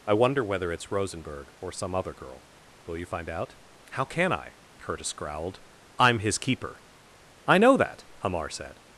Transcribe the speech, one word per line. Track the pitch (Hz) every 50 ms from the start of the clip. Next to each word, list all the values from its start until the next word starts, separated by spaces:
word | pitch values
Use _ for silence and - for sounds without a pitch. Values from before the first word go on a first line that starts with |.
| -
I | 107 104
wonder | 104 123 127 139 139 117
whether | 98 101 92 90 85
it's | 85 82 - -
Rosenberg | 104 98 98 92 - 82 78 78 73 71 71 - - -
or | 92 90
some | - - 104 92 92
other | 92 92 85 73
girl. | - 69 65 65 65 - - - - - - - - -
Will | - 85
you | 85 87
find | - 92 87 85 82
out?" | 82 85 120 - - - - - - - - -
"How | - - 135
can | - - 165 180 185 120
I?" | 76 62 64 - - - - - -
Curtis | - - 85 - - - -
growled. | - 85 76 73 78 80 92 98 - - - - - - - - -
"I'm | 127 120 117 107
his | 95 107 -
keeper." | - - 131 127 - - - - - - - - - - - - - - - - - -
"I | - 156
know | 185 220 254 277
that!" | 180 107 - - - - - - -
Hamar | - 101 92 82 76 69
said. | - - 76 67 67 - - - -